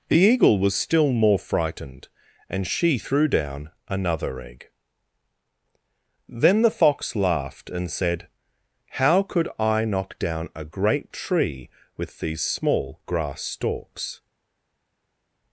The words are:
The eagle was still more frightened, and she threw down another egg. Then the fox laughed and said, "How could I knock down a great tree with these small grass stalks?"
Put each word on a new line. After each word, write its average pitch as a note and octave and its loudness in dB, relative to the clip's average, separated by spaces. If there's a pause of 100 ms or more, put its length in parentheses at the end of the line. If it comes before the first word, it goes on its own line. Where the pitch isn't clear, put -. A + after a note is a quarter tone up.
The - 4
eagle F#3 6
was G2 2
still D#3 2
more G#2+ 4
frightened, D#2+ -4 (420)
and F#2+ -2
she E3 0
threw D3 0
down D2+ -2 (160)
another D#2+ -2
egg. B1 -16 (1600)
Then E3 4
the A3+ 2
fox - 2
laughed E2 -2
and F2+ -4
said, F2 -4 (720)
"How E3 4
could F3 -2 (100)
I A2 2
knock G2 -2
down E2 -2
a D#2 -8
great G2+ -2
tree D#2+ -2 (280)
with - -8
these D#2+ -4
small E2 -2
grass D#2 -4
stalks?" - -8 (1300)